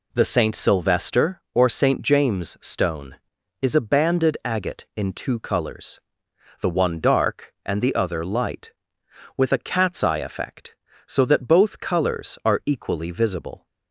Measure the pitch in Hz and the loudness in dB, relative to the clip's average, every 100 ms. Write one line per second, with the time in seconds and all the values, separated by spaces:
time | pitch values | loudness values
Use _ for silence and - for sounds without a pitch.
0 | _ - 113 127 110 - - 95 85 87 | _ 0 2 4 2 2 2 2 2 0
1 | - 120 156 185 _ 120 123 - 135 135 | 2 0 0 -4 _ 2 2 4 0 0
2 | 117 143 139 95 85 - - - 90 78 | 2 2 2 0 -4 -4 -6 -2 -2 -2
3 | 69 - _ _ _ _ 131 139 113 139 | -12 -18 _ _ _ _ 0 0 2 0
4 | 165 175 160 147 120 113 85 - - - | 2 2 0 -2 -4 -4 -4 -10 -12 -4
5 | 98 92 - 117 - 95 76 62 - - | -4 -2 -4 -4 -2 -2 -2 -8 -12 -14
6 | _ _ _ _ _ _ 95 85 90 82 | _ _ _ _ _ _ -2 0 0 2
7 | 123 117 82 - - _ - 101 123 - | 0 2 0 -4 -20 _ -6 -2 0 0
8 | 92 85 87 110 107 - - _ _ _ | -2 -4 -4 -2 -4 -6 -14 _ _ _
9 | _ - - - 131 135 - 180 185 - | _ -20 -14 -2 0 0 -2 -2 0 0
10 | 92 78 69 - - - - _ _ _ | 0 -2 -6 -8 -10 -10 -20 _ _ _
11 | - - 127 147 120 170 208 - - 175 | -4 0 2 2 4 4 4 -2 -4 0
12 | 110 65 - - 113 104 - 139 - 82 | 0 -4 -8 -4 0 0 0 -4 -2 -4
13 | 85 90 113 92 - - _ _ _ | -4 -2 -2 -2 -8 -16 _ _ _